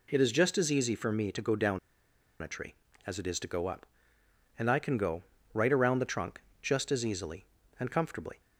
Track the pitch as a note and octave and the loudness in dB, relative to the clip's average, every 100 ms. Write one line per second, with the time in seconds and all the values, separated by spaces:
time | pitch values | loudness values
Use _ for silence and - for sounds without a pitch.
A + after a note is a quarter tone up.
0 | - C#3+ B2+ A#2+ F3+ - D#3 C#3+ A#2+ G#2 | 0 2 4 6 4 4 2 2 2 0
1 | A#2 G#2+ G2+ G#2 A2+ G#2+ G#2+ F#2+ _ _ | 0 0 0 -2 -2 2 2 0 _ _
2 | _ _ _ _ D#2+ - - _ _ - | _ _ _ _ -12 -10 -10 _ _ -14
3 | - F#2 F2+ F2 E2+ F2+ F2+ - - _ | -10 -6 -4 -6 -4 -2 -2 -6 -12 _
4 | _ _ _ _ _ - A#2 C#3+ - B2 | _ _ _ _ _ -4 0 0 0 0
5 | F#2+ E2 - _ _ A2+ A#2 C3+ B2 B2+ | 0 -2 -10 _ _ 0 2 4 4 2
6 | B2 - F2+ - _ _ - C3+ - C3 | 0 -2 -6 -8 _ _ -2 -2 0 -2
7 | A2+ F#2+ F2 F2 _ _ _ - B2 D#3+ | 0 -2 -6 -10 _ _ _ -8 -2 0
8 | D#3+ - - - _ | -2 -6 -10 -14 _